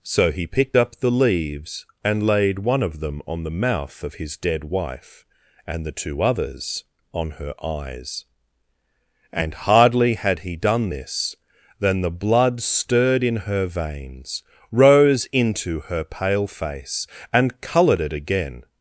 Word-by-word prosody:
So - - +2
he 90 -3 -5
picked 135 +8 +1
up 120 -1 +4
the 125 -1 0
leaves 85 - 0 0.2
and 105 +1 +1
laid 100 -2 +2
one 125 +6 +1
of 80 -8 -3
them 75 -2 -6
on 80 0 -6
the 80 - -6
mouth 90 - -3
of - - -7
his 75 -1 -8
dead 80 -1 -2
wife, 85 -5 -7 0.4
and 80 -1 -6
the 75 - -6
two 70 +2 -6
others - - -2 0.3
on 80 -2 -4
her 75 -1 -9
eyes. 65 -6 -7 1.1
And 80 -1 -3
hardly 120 +3 +6
had 95 -6 -1
he 90 -2 -8
done 105 +4 +1
this 70 -7 -4 0.4
than 95 -2 +1
the 90 -2 -1
blood 120 +7 +2
stirred 125 +2 +3
in 120 -2 +1
her 100 -2 -2
veins, 70 -7 -8 0.3
rose 140 +1 +7
into 105 - 0
her 80 0 -5
pale 100 +4 -1
face, 70 -7 -6 0.3
and 125 +1 +3
coloured 170 +2 +4
it 75 0 -3
again. 75 -4 -4
95 Hz, 150 wpm, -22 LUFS, 80-120 Hz, 1.1 s, rose